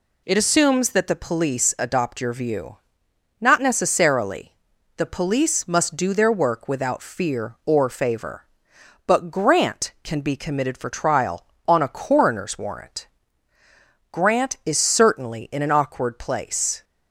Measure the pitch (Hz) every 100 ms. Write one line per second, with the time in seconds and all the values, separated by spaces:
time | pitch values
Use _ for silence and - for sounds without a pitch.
0 | _ _ - 190 - 311 294 254 240 196
1 | 180 170 - 170 165 123 - - 120 131
2 | 120 - 123 120 120 104 76 - _ _
3 | _ _ _ _ 240 294 269 233 180 -
4 | 160 131 101 90 - _ _ _ _ -
5 | 165 - 180 240 311 - - 170 165 147
6 | 185 196 220 208 131 113 - 135 127 -
7 | - - 175 123 110 - - 151 127 -
8 | 127 110 78 - _ _ _ _ - _
9 | - 185 170 190 214 349 165 - - _
10 | - 151 143 139 165 139 131 127 131 -
11 | 160 147 110 85 _ _ - 170 139 -
12 | - 294 208 110 101 - 101 62 58 -
13 | - _ _ _ _ _ _ _ _ _
14 | _ - 190 233 262 - - 151 - -
15 | 226 - 123 113 - 143 147 151 - -
16 | 123 117 - 120 - - - - _ _
17 | _